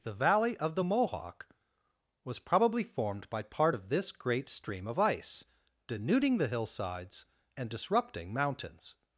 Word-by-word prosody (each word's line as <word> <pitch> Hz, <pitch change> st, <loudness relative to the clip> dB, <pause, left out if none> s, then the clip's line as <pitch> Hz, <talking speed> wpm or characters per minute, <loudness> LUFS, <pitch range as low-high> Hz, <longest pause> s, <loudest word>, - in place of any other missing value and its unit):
The 115 Hz, -, -7 dB
valley 215 Hz, -, +4 dB
of 155 Hz, +1 st, -2 dB
the 185 Hz, -, +2 dB
Mohawk 205 Hz, +7 st, -1 dB, 0.7 s
was -, -, -7 dB
probably 235 Hz, 0 st, +4 dB
formed 100 Hz, -, -4 dB
by 110 Hz, -2 st, -4 dB
part 155 Hz, +10 st, +2 dB
of 95 Hz, -, -7 dB
this 190 Hz, -, 0 dB
great 130 Hz, -6 st, -2 dB
stream 100 Hz, 0 st, -6 dB
of 115 Hz, -, -3 dB
ice -, -, +1 dB, 0.4 s
denuding 240 Hz, -, +3 dB
the -, -, +2 dB
hillsides 95 Hz, -6 st, -4 dB, 0.3 s
and 125 Hz, -4 st, -6 dB
disrupting 115 Hz, -, -1 dB
mountains. 140 Hz, 0 st, -3 dB
130 Hz, 145 wpm, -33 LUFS, -, 0.7 s, valley